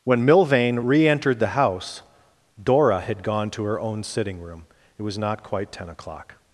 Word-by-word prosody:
When 125 -1 +2
Milvain 135 -7 +5
re 140 +6 +3
entered 140 -5 +1
the - - +1
house, 115 -10 -2 0.6
Dora 130 +8 +3
had 110 -5 -7
gone 105 +1 -3
to 110 - -7
her 105 +2 -3
own 110 -1 -6
sitting 105 -4 -6
room. 85 -1 -17 0.3
It - - -13
was 105 -1 -7
not 105 0 -5
quite 100 0 -7
ten 90 -3 -13
o'clock. 85 - -17
110 Hz, 185 wpm, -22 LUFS, 105-130 Hz, 0.6 s, Milvain